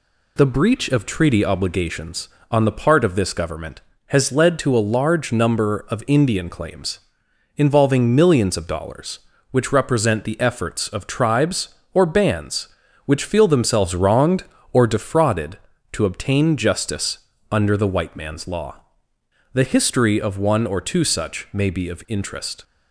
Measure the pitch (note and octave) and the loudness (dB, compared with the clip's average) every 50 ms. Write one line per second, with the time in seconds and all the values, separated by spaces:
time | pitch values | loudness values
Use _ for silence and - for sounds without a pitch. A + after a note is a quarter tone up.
0 | _ _ _ _ _ _ _ - C#3+ C3+ A#2+ C3 D#3+ A3+ C4 - - - C3 A#2+ | _ _ _ _ _ _ _ 2 2 2 4 2 2 2 2 0 0 -2 -2 -2
1 | - - - - D#3+ D3+ A#2+ G2+ F#2+ F2+ G2 F2+ G2 F#2 - F#2+ F2 D#2+ - - | -2 -6 -2 0 2 4 4 2 2 0 0 0 -2 -2 -2 -2 -4 -4 -6 -10
2 | D#2+ D#2+ - - - - _ _ _ _ A#2+ A2+ A2 G#2+ - - - D#3 D#3 D3+ | -12 -12 -12 -12 -12 -14 _ _ _ _ 0 0 0 0 -2 0 2 2 2 4
3 | A#2 G2 F2+ G2+ F#2 - - - E2+ D#2+ D#2+ D#2 D#2+ D#2 - - _ _ _ _ | 2 0 0 -2 -4 -2 -4 -6 -6 -6 -8 -12 -12 -14 -16 -18 _ _ _ _
4 | _ _ - C#3 C3 - B2 D3 D#3+ F3 E3+ D#3 - C#3+ B2+ A#2 G#2 G#2 A2+ B2 | _ _ 0 0 0 2 2 2 2 2 2 0 -2 0 0 0 0 0 -2 0
5 | C3+ D#3 F3 E3 C#3 - A#2 A2+ A#2 A#2 A#2 A2 A2 G#2 G#2 - - - A#2 G#2 | 0 0 0 -2 -2 -2 0 0 2 2 2 0 0 -2 -2 -4 -6 -8 -8 -8
6 | - - C#3+ D3 D3 C3 A2 F#2 F2+ E2+ - - E2 D#2+ - - - - - - | -2 2 4 4 4 4 0 -2 -4 -8 -10 -10 -12 -12 -12 -10 -10 -10 -10 -10
7 | _ _ _ _ _ _ _ _ _ _ _ - D3 C#3+ C#3 D3 C#3 C3 C3+ B2+ | _ _ _ _ _ _ _ _ _ _ _ 0 0 4 6 4 4 6 4 2
8 | A#2+ A#2 A#2+ C#3 E3+ F3+ E3+ B2 G#2 F#2 - - D#2+ E2+ D#2+ D2 - C2+ - - | 4 4 4 6 6 6 6 4 2 0 -2 -6 -6 -6 -8 -8 -8 -12 -14 -14
9 | - - - - _ _ _ _ _ _ - C3 A#2+ - - C#3 B2+ - C3 A2+ | -14 -14 -16 -16 _ _ _ _ _ _ -2 -2 -2 2 0 0 0 2 0 0
10 | G#2 A2+ A2 G#2+ - A2+ - - B2 A#2+ - - - E2 - - - - - G2+ | 2 0 0 0 -2 -8 -4 0 -2 -2 0 -2 -8 -8 -6 -8 -8 -6 -8 -10
11 | - - - - B2+ A2+ A2+ B2 D3+ E3+ F#3 - - - _ _ _ _ _ F#3 | -8 -10 -4 -2 0 2 2 2 0 0 -2 -6 -8 -8 _ _ _ _ _ 2
12 | F#3+ D#3+ D#3 G#3 G#3 D#3 F#2 D#2+ D2 - - - - _ _ _ _ _ _ _ | 2 4 2 2 2 2 0 -2 -6 -8 -8 -10 -10 _ _ _ _ _ _ _
13 | _ - C#3+ D3 - - - G#3 A3 F#3 D3+ B2+ A2 - - A2 G2 F2 F#2 F2 | _ 0 0 0 0 0 4 4 6 6 4 2 2 0 2 0 0 0 0 2
14 | F#2+ F#2+ G#2+ B2+ C#3+ E3 F#3 F3+ - - _ _ _ - - B2+ B2 A2 A2+ G#2 | 2 4 4 4 4 2 0 -2 -4 -10 _ _ _ 0 4 4 4 4 2 -4
15 | - - - D#3+ D#3+ C#3 G2+ E2 D2+ D2 - - _ _ _ _ _ _ - - | -4 -2 0 2 2 2 0 -4 -6 -8 -12 -18 _ _ _ _ _ _ -2 -2
16 | G#2+ F#2+ F2+ - - - C3+ C#3 D3+ E3 D#3 A#2+ G#2 G#2+ F2+ - - - D#2 - | -2 -2 -2 -4 -4 0 0 2 2 2 0 2 0 0 0 0 -4 -6 -6 -6
17 | - - - - _ _ _ _ _ _ - G#2+ G#2 G2+ G#2 G2+ G#2+ G2 F2+ F2+ | -6 -8 -8 -10 _ _ _ _ _ _ -2 0 2 2 2 0 0 0 0 -2
18 | E2 - - - D#2+ D2+ D#2+ D#2 - - F2 E2+ D2 C2 - - _ _ _ _ | -4 -6 -10 -12 -12 -12 -12 -12 -10 -8 -8 -8 -8 -10 -14 -18 _ _ _ _
19 | _ _ _ _ _ _ _ _ _ _ _ B2+ C3 - - C4 C4 - - C3 | _ _ _ _ _ _ _ _ _ _ _ -2 0 2 2 0 0 2 2 2
20 | A#2+ G#2+ G#2 A2+ - G#2+ F#2+ G2 G2+ G#2 G#2+ A2 A#2 F#2+ G2 F#2 - - - F3+ | 2 2 2 0 -2 -4 -4 -2 0 0 0 0 0 -2 -4 -4 -6 -2 -2 0
21 | D3+ - - - D#2+ D2+ - - - _ - G2+ G2+ G2 E2 F#2 F2+ E2+ F2 - | 0 0 -2 -4 -6 -8 -10 -14 -14 _ -4 -2 -2 -2 -2 -2 -6 -6 -8 -12
22 | - _ A2+ G2+ F#2+ - - D2 - - - - - _ _ _ _ _ | -8 _ -6 -6 -6 -6 -10 -10 -10 -10 -12 -14 -18 _ _ _ _ _